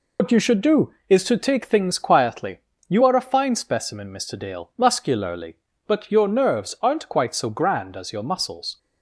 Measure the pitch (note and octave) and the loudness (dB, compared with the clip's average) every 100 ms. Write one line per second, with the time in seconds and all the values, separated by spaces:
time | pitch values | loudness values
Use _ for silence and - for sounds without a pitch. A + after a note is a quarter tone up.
0 | _ - F#3 A3+ - G#3+ D4 D4+ D3 _ | _ -6 2 2 4 2 4 4 2 _
1 | _ F#3+ - A#3+ - C4+ - G#3+ F#3 F3 | _ 2 4 0 2 -2 0 0 0 -4
2 | - D#3+ A#2+ - G2+ F#2 _ _ _ F#3 | 4 4 4 -2 -10 -12 _ _ _ 4
3 | C4 B3+ B3 C4+ C4+ A3+ - A#2 - G#2 | 4 4 0 0 0 -2 -2 -4 -4 -10
4 | G2+ F#2+ - G#2 G2 F2+ E2+ - A#3+ - | -12 -10 -10 -8 -8 -10 -12 0 0 2
5 | - A#2 F#2 F2 E2 - _ _ - G#3 | -2 -2 -2 -6 -10 -16 _ _ -4 -4
6 | - G#3+ G3+ A3+ B3+ A#2+ G2 - A#3 D#4 | 2 2 2 2 0 0 -4 -2 -2 -2
7 | - - A#2+ - A#2 G#2+ F3 D3 F#2+ F#2+ | -2 -2 -2 -4 -6 -2 -2 -2 -6 -12
8 | F2+ G#2+ A#2+ F#3 - E2+ - - _ _ | -10 -8 -6 -6 -6 -8 -12 -14 _ _